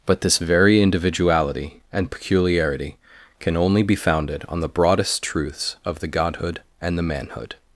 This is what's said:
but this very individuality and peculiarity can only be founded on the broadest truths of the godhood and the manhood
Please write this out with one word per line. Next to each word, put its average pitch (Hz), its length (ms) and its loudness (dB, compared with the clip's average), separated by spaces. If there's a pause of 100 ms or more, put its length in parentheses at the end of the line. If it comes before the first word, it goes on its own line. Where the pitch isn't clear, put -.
but - 160 0
this 90 160 2
very 92 440 4
individuality 82 1000 0 (120)
and 92 180 -4
peculiarity 80 880 0 (420)
can 85 180 -2
only 95 260 4
be 101 120 2
founded 76 540 -2
on 82 120 -4
the 78 80 -4
broadest 87 540 2
truths - 520 -6 (100)
of 87 140 -6
the - 80 -8
godhood 82 540 -4 (200)
and 87 160 -2
the 85 60 -2
manhood 71 520 -8 (200)